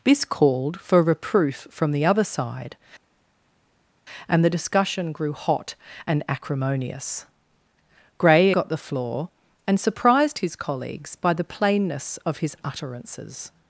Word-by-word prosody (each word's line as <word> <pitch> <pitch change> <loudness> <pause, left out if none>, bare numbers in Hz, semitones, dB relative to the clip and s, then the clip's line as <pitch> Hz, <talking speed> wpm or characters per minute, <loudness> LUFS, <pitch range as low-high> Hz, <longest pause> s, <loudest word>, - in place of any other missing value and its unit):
This 280 +1 +5
called 145 +4 +1
for 180 -3 +5
reproof 160 -1 0
from 160 -2 -1
the 145 +1 0
other 200 +5 +5
side, 130 - -6 1.5
and 170 0 +4
the - - +6
discussion 185 +1 0
grew 150 -1 -4
hot - - -3 0.3
and 150 -2 0
acrimonious. 135 -1 -4 0.9
Gray 175 +3 +7
got 180 - +1
the 160 - -2
floor, 140 +4 -6 0.4
and 195 0 +2
surprised 250 +7 +3
his 180 -4 -4
colleagues 145 +1 -8
by 175 -1 +2
the 175 +1 -3
plainness 200 -9 -1
of 160 -4 -3
his 155 -2 -4
utterances. 135 -3 -10
160 Hz, 125 wpm, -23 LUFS, 140-190 Hz, 1.5 s, Gray